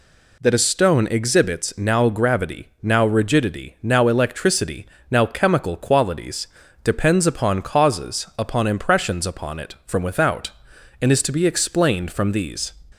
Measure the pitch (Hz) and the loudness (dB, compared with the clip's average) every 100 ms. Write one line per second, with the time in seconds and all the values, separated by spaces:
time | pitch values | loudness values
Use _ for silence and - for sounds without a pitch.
0 | _ _ _ _ 123 120 - - 185 147 | _ _ _ _ 2 2 0 2 4 4
1 | 110 113 117 175 98 85 - - 101 113 | 2 -2 2 2 2 -2 -8 -4 0 2
2 | 120 104 123 120 87 - - _ 104 113 | 2 2 0 0 -4 -8 -16 _ 0 2
3 | 110 110 104 151 113 69 65 _ 110 123 | 4 2 4 2 2 -6 -14 _ 0 4
4 | 120 117 123 - 190 - 85 67 - _ | 4 4 0 0 -2 0 -4 -8 -14 _
5 | _ 120 113 - 190 165 95 85 - 139 | _ 0 0 2 2 2 -2 -8 2 2
6 | 107 80 60 - - - - _ - - | 2 -4 -10 -12 -12 -18 -20 _ -4 2
7 | 156 185 170 - 110 95 - 147 151 98 | 2 4 2 0 -2 0 0 2 2 0
8 | 62 - - - 110 123 107 104 - 185 | -8 -10 -10 -8 -4 -2 -2 -2 0 0
9 | - 87 87 - 76 78 - - - 95 | 0 -4 -6 -8 -10 -10 -12 -16 -6 -4
10 | 90 90 156 - - - - - - _ | -2 0 0 -2 -10 -18 -20 -20 -20 _
11 | 127 135 - 143 175 165 - 175 165 92 | 2 2 0 0 -2 0 -4 0 0 0
12 | 87 - 101 104 80 57 - - - | -4 -2 -2 -2 -6 -8 -12 -12 -20